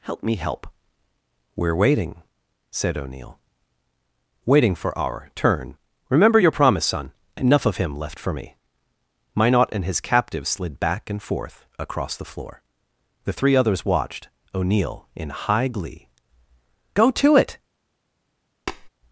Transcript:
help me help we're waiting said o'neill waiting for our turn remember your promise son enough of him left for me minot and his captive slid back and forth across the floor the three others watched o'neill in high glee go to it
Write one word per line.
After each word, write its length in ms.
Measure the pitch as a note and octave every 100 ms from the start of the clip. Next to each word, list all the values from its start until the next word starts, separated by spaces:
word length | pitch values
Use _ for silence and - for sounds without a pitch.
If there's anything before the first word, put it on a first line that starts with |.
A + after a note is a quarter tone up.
help 220 | - -
me 120 | A2
help 320 | G#2+ D#2 B1+ - _ _ _ _ _ _ _ _
we're 200 | - E2+
waiting 480 | E2 A2 C#3 E2 E2+ _ _ _ _ _
said 260 | - F#2 D2
o'neill 420 | C2+ C2 A1+ - _ _ _ _ _ _ _ _ _ _ -
waiting 260 | D3 A#2
for 240 | F2 F#2 -
our 320 | C#2 A1+ -
turn 420 | - B2 D#2+ B1+ - _ _ _
remember 300 | C3+ G#3+ A3
your 180 | F3 -
promise 300 | C#3 F#2 -
son 260 | E2+ C2+ _ _ -
enough 300 | B2+ C#3+ A#2
of 120 | -
him 220 | E2 C#2+
left 220 | D2+ -
for 120 | -
me 260 | D2+ A1 _ _ _ _ _ _ _ _
minot 360 | - A2+ B2+ B2
and 120 | G#2
his 160 | F2 F2+
captive 460 | - B2 - D#2 C#2
slid 320 | - F2 C#2
back 320 | E2+ F#2 -
and 100 | G#2
forth 460 | - D#2+ A#1 - _ -
across 360 | D2+ - C#2 -
the 140 | -
floor 320 | - C2 - _ _ _ _ _ _
the 100 | -
three 220 | - C#3 C3
others 300 | A2 F#2 G2+
watched 420 | E2+ - - - _ _
o'neill 540 | F#2+ F2+ G#2 D2 A1 _ -
in 140 | D#2
high 380 | - - G#2+ C3
glee 400 | A2 D#2+ D2 _ _ _ _ _ _ _ _ _
go 160 | - B3
to 240 | - C#4+ D4
it 220 | - - _ _ _ _ _ _ _ _ _ _ - - - _ _